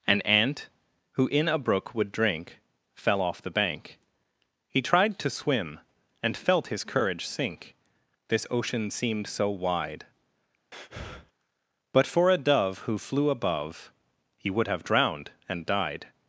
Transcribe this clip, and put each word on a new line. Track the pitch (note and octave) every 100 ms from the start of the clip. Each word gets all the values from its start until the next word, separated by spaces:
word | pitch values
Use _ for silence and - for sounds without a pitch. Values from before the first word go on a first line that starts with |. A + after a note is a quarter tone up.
| -
An | G2+
Ant | - G#2+ A#2 D3+ - _ _ _ _
who | - C3
in | D3 E3
a | D#3
brook | A#2 F#2+ -
would | A2+ G#2
drink | G#2 A2 E2 F2 - _ _ _
Fell | - - G2+
off | F2+ -
the | F#2+ G#2
bank. | G2 D2+ - - _ _ _ _ _ _ _
He | C#3
tried | A#2+ F3 G#3+ -
To | C3+
swim, | - - B2+ E2 D2 _ _ _ _
and | A2+
felt | G#2+ - F#3 -
his | G#2
courage | - C3+ G#2 E2+ -
sink | - A#2+ D#2 - _ _ _ _ _ _
This | A2+ -
ocean | B2 - A#2 G#2
seemed | - A#2+ G#2+
so | G2+ - G#2
wide. | G2 F2+ F2 D#2 D2+ - _ _ _ _ _ _ - - - - - - _ _ _ _ _ _
But | C3 C3+
for | F3 F3+
a | F3+
dove | C3+ C3+ F#2+ F#2+
who | - G#2+
flew | - C3+ D3
above | C3 G2 D#2 D2+ - - _ _ _ _ _
He | F#2+
would | G2 G#2
have | F2+
drowned | - A2+ C3 D2+ D2 _ -
and | F2+
died. | E2 G2+ E2 D2 - _